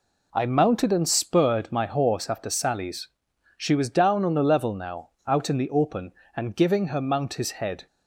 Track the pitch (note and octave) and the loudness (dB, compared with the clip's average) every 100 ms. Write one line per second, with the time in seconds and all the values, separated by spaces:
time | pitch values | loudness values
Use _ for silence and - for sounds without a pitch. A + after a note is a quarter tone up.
0 | _ _ _ - A#2+ B2+ G3 A#3+ A3+ F#3+ | _ _ _ -4 -2 2 2 2 2 0
1 | D#3+ - - F3 C3+ A2+ G#2+ A#2 G#2+ C#3 | 0 -2 2 2 4 2 -2 -4 -2 0
2 | C3 G2+ - A2 G#2+ - C3+ A2 F#2 F2 | 0 0 -4 -6 -6 -4 -4 -4 -6 -8
3 | - _ _ _ _ _ - C#3+ B2+ F3 | -14 _ _ _ _ _ 0 0 2 4
4 | F#3 G3+ F#3 D#3 C#3+ D3+ B2 G2 F2+ E2+ | 4 4 0 2 4 2 0 -4 -8 -10
5 | - _ - C#3+ C#3+ C#3 B2+ C#3+ D3+ G2+ | -14 _ -2 -2 0 -2 0 0 0 -2
6 | F2+ _ _ - A#2+ G#2 E3+ G3+ F3 C#3+ | -10 _ _ -8 -6 0 2 2 -2 -4
7 | C3+ C#3 C#3 - A#2+ - G#2 F2+ - _ | -2 -2 -4 -6 -8 -4 -6 -6 -12 _